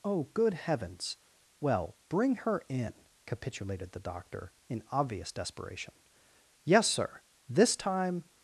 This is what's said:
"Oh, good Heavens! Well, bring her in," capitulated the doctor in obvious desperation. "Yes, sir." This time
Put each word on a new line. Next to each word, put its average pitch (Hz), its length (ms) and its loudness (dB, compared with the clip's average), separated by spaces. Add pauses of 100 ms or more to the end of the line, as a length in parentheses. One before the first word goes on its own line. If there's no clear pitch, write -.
"Oh, 190 300 0
good 220 220 4
Heavens! 117 600 -4 (420)
Well, 107 360 0 (120)
bring 233 280 2
her 208 340 -2
in," 123 240 -2 (320)
capitulated 95 680 -6
the - 80 -10
doctor 92 540 -10 (160)
in 110 200 -4
obvious 131 400 -2
desperation. - 640 -8 (720)
"Yes, 202 240 6
sir." - 320 -2 (300)
This 175 260 6
time 185 480 -2 (200)